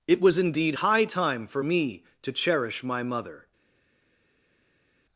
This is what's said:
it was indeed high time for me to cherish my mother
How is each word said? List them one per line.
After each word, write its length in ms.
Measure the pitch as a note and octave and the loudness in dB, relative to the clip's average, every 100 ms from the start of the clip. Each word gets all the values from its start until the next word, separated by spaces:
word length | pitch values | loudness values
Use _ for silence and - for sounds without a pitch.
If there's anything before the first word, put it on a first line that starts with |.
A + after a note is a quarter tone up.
| - | 2
it 120 | F3+ | 4
was 200 | F#3 E3+ | 6 4
indeed 360 | F3+ D3+ D#3+ | 0 2 0
high 320 | C3+ F#3+ A3 | 0 2 2
time 440 | A3 F3+ E3 B2 G#2+ | 2 0 -2 -2 -6
for 160 | C#3 | -4
me 420 | C#3+ F3 C#3+ F#2 _ _ | 0 0 0 -6 _ _
to 100 | - | -8
cherish 500 | B2 F3 D#3+ A2+ - | -2 0 0 -2 -6
my 220 | B2+ B2 | -6 -4
mother 420 | B2 A#2+ G#2 D2+ _ _ _ _ _ _ _ _ _ _ _ _ _ _ _ _ _ | -4 -6 -8 -16 _ _ _ _ _ _ _ _ _ _ _ _ _ _ _ _ _